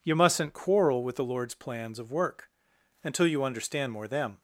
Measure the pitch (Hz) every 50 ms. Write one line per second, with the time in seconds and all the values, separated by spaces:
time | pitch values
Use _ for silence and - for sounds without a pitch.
0 | _ 165 156 160 175 170 - - 160 147 _ - - 180 190 208 185 151 131 123
1 | 123 123 123 - 135 120 127 123 123 117 - _ - 139 120 113 113 113 110 117
2 | 117 113 135 165 180 131 - - - _ _ _ _ _ _ _ _ _ _ _
3 | - 156 - - 175 170 156 139 135 131 123 113 - - - 147 139 127 110 107
4 | 110 107 127 147 139 110 98 _